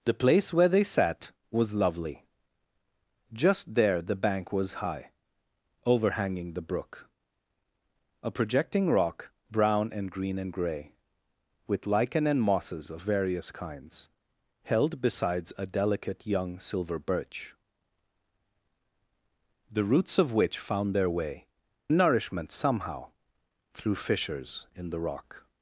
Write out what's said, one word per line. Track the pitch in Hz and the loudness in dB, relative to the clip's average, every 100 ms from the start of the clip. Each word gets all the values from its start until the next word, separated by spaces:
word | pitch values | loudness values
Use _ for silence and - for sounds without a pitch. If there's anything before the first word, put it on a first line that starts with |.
The | - | -2
place | 107 127 175 - | 2 4 4 4
where | 170 175 | 4 6
they | 190 | 4
sat | 202 - 87 80 - _ _ | 4 4 2 0 -12 _ _
was | 113 110 | 0 2
lovely. | 104 95 85 80 69 _ _ _ _ _ _ _ _ _ _ _ | 2 2 0 -8 -8 _ _ _ _ _ _ _ _ _ _ _
Just | 110 170 196 - | 2 2 2 0
there | 110 107 87 | 4 4 4
the | 87 | 0
bank | 98 104 98 92 | 0 0 0 -2
was | 101 95 - | -2 -2 -2
high, | 95 76 - _ _ _ _ _ _ _ | -6 -6 -12 _ _ _ _ _ _ _
overhanging | 120 123 107 110 98 90 87 | 0 2 2 0 -2 -4 -6
the | 85 82 | -8 -6
brook. | 87 - - - _ _ _ _ _ _ _ _ _ _ _ | -6 -6 -20 -20 _ _ _ _ _ _ _ _ _ _ _
A | 117 | -6
projecting | - 107 123 - 202 185 | -2 2 2 2 0 2
rock, | 110 85 - - _ _ | 4 2 -2 -18 _ _
brown | 110 107 104 110 | 2 4 4 0
and | 104 98 | -4 -6
green | 95 95 95 | -4 -4 -2
and | 95 | -4
grey, | 92 87 76 76 _ _ _ _ _ _ _ - | -4 -2 -4 -10 _ _ _ _ _ _ _ -4
with | 98 | -2
lichen | 101 101 123 160 | 2 0 2 0
and | 151 143 | 2 2
mosses | 104 95 - 82 76 | 2 2 0 -8 -10
of | 82 | -8
various | 95 101 95 90 - | 0 0 2 -2 -4
kinds, | - 85 71 67 - - _ _ _ _ _ | -8 -10 -10 -14 -16 -16 _ _ _ _ _
held | - 113 151 147 | -2 0 0 0
besides | 123 - 92 90 85 | 0 2 0 -2 -6
a | - 95 | -8 -4
delicate | 98 104 101 - 95 | 0 0 0 -4 -8
young | 104 98 90 90 | -2 -2 -2 -6
silver | - 98 85 80 | -4 -4 -2 -4
birch, | - 90 - - - - _ _ _ _ _ _ _ _ _ _ _ _ _ _ _ _ _ _ _ _ _ | 0 -2 -2 -14 -16 -20 _ _ _ _ _ _ _ _ _ _ _ _ _ _ _ _ _ _ _ _ _
the | 107 | -2
roots | 101 143 - - | 2 2 2 2
of | 151 | 2
which | 110 90 - | 2 2 0
found | - 101 101 | -4 -2 2
their | 98 92 | 2 2
way | 85 78 67 _ _ _ _ - | 0 -4 -8 _ _ _ _ 0
nourishment | 160 175 117 - 87 82 | 4 6 4 0 -6 -2
somehow | - 147 113 87 69 - _ _ _ _ _ _ | 0 0 0 -4 -10 -14 _ _ _ _ _ _
through | - 110 98 | -6 -4 -2
fissures | - 104 - 71 65 - - - | -2 -2 -2 -6 -8 -10 -12 -12
in | 87 | -8
the | 82 | -4
rock. | 82 71 _ - _ _ | -4 -6 _ -20 _ _